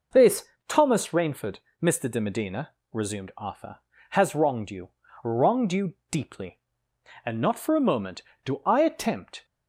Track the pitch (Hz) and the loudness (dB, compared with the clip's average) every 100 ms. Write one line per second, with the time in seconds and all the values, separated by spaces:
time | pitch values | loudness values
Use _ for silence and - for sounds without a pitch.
0 | _ 262 226 - - _ - - 294 220 | _ 8 8 6 -10 _ -2 2 4 2
1 | - 165 160 139 107 95 _ _ 170 160 | 0 0 0 -4 -8 -10 _ _ 0 0
2 | 131 117 104 110 101 101 156 _ _ 110 | -2 -2 -2 -2 -4 -6 -10 _ _ -6
3 | 104 104 92 - 104 - 101 - _ _ | -4 -6 -10 -10 -12 -10 -18 -18 _ _
4 | _ - 139 147 151 120 101 95 87 _ | _ 0 2 2 0 0 -8 -10 -14 _
5 | _ - 117 117 151 247 226 185 196 - | _ -10 -4 2 2 2 0 -2 -4 -8
6 | _ 160 - - 92 _ _ _ _ _ | _ -6 -6 -12 -14 _ _ _ _ _
7 | _ - - 113 156 240 - 311 247 131 | _ -12 -8 -2 -2 -2 0 2 2 0
8 | 95 87 _ _ - - - 240 320 320 | -4 -12 _ _ -8 -4 0 2 2 0
9 | 233 117 - - _ _ | -6 -6 -10 -20 _ _